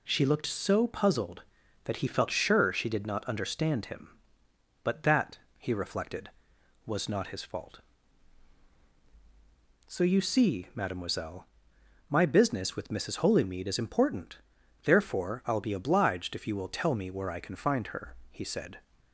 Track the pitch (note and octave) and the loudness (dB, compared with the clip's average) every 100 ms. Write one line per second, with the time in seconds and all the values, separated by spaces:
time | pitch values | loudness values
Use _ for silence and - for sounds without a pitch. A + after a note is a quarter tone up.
0 | - - C3+ D3+ - - - G3+ A#3+ - | -4 0 2 2 -2 -4 2 2 2 2
1 | G3+ D3 F#2+ - - _ _ _ - - | 2 2 -2 -8 -20 _ _ _ -8 -4
2 | C3 - A#2 - - G#3 G2+ - A#2 G#2+ | -2 0 0 0 2 4 4 0 -2 -2
3 | G#2+ G#2 - G#2+ G2 - D#3+ C3+ - F2+ | -2 -4 -4 -4 -4 -2 0 0 -4 -12
4 | - - _ _ _ _ _ _ - D#3 | -12 -20 _ _ _ _ _ _ -4 0
5 | D3+ D3+ - - _ _ - G#2+ F2+ G2 | 2 2 2 -10 _ _ -4 -2 -2 -4
6 | E2 - - _ _ _ _ _ - G2+ | -6 -8 -10 _ _ _ _ _ -6 -4
7 | - G2+ F#2 F#2+ - F2 - - _ _ | -2 -4 -4 -10 -8 -8 -10 -20 _ _
8 | _ _ - - - - - _ _ _ | _ _ -20 -20 -20 -20 -20 _ _ _
9 | _ - - _ - _ _ _ _ - | _ -20 -20 _ -20 _ _ _ _ 0
10 | F3+ G3 - - A3+ G#2 F2 - F#2+ F2+ | 4 4 2 4 4 2 -6 -4 -4 -4
11 | F2 - D#2+ F2+ - _ _ _ _ _ | -4 -4 -6 -12 -18 _ _ _ _ _
12 | _ D3 F3 D#3 A#3 G2+ F#2 - - G2+ | _ 0 4 6 4 2 -4 -6 -4 -4
13 | - - F3+ G#3+ G2 F2+ F#2+ F#2+ A#2 - | -4 2 4 4 4 -2 -4 -4 -2 2
14 | C#4 A2+ - - _ _ _ _ - F#3 | 2 0 -10 -18 _ _ _ _ 6 6
15 | - G#2+ F2+ A#2+ - A2 G#2+ G2 A2 F#3 | 6 -4 -2 -4 0 0 0 -2 2 4
16 | D#3+ F#2 - - - G2+ F#2 - E3 A#2 | 4 0 -6 -6 -4 -4 -4 -2 0 0
17 | F#2 F#2+ F#2+ F2 - F#2 D3 C#3 G2+ - | -2 -4 -4 -6 -8 -4 -2 -2 -4 -10
18 | - - - - - F#2+ - - _ _ | -12 -16 -18 -10 -8 -6 -10 -16 _ _
19 | _ | _